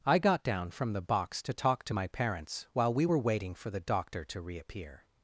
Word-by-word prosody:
I 175 Hz, -, +7 dB
got 185 Hz, -5 st, +5 dB
down 90 Hz, -8 st, -1 dB
from 115 Hz, +4 st, -2 dB
the 100 Hz, -, -2 dB
box 90 Hz, -, 0 dB
to -, -, -3 dB
talk 130 Hz, -1 st, +2 dB
to -, -, -4 dB
my 95 Hz, -4 st, 0 dB
parents 95 Hz, -8 st, -3 dB
while 120 Hz, -1 st, +4 dB
we 150 Hz, +7 st, +4 dB
were 170 Hz, -2 st, +5 dB
waiting 105 Hz, -7 st, 0 dB
for 115 Hz, -, -8 dB
the 100 Hz, -, -4 dB
Doctor 85 Hz, -, -2 dB
to -, -, -8 dB
reappear. 85 Hz, -1 st, -11 dB
110 Hz, 230 wpm, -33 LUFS, 90-130 Hz, -, I